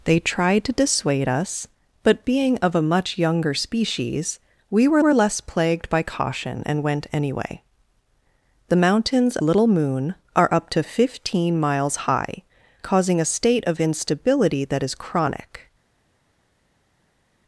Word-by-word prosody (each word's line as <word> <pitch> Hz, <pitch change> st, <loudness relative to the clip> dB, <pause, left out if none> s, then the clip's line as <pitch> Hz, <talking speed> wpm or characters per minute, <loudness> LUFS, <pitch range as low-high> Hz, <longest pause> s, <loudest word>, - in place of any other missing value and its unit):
They 165 Hz, +1 st, +3 dB
tried 180 Hz, +5 st, +1 dB
to 265 Hz, -, -2 dB
dissuade 145 Hz, -, +1 dB
us 130 Hz, +10 st, -3 dB, 0.4 s
but, 220 Hz, 0 st, +3 dB
being 260 Hz, -1 st, +1 dB
of 180 Hz, -4 st, 0 dB
a 170 Hz, -, +2 dB
much 175 Hz, +4 st, 0 dB
younger 165 Hz, -2 st, +1 dB
species, 145 Hz, -, -3 dB, 0.3 s
we 225 Hz, +6 st, +5 dB
were 305 Hz, 0 st, +4 dB
were 300 Hz, -1 st, +5 dB
less 210 Hz, -4 st, +3 dB
plagued 165 Hz, -1 st, -2 dB
by 160 Hz, 0 st, 0 dB
caution 60 Hz, -, -6 dB
and 150 Hz, 0 st, -2 dB
went 145 Hz, 0 st, -2 dB
anyway. 145 Hz, -3 st, -4 dB, 1.1 s
The 170 Hz, -, +3 dB
mountains 225 Hz, +8 st, +3 dB
little 180 Hz, +9 st, +4 dB
moon 150 Hz, -4 st, 0 dB, 0.2 s
are 175 Hz, -1 st, +5 dB
up 165 Hz, 0 st, 0 dB
to 160 Hz, -, 0 dB
fifteen 175 Hz, -, -1 dB
miles 145 Hz, -1 st, -1 dB
high, -, -, -2 dB, 0.4 s
causing 185 Hz, -3 st, +1 dB
a 160 Hz, -, +1 dB
state 235 Hz, +7 st, +1 dB
of 165 Hz, -1 st, -1 dB
instability 160 Hz, -, 0 dB
that 140 Hz, 0 st, -3 dB
is 135 Hz, 0 st, -4 dB
chronic. -, -, -5 dB
170 Hz, 135 wpm, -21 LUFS, 150-215 Hz, 1.1 s, we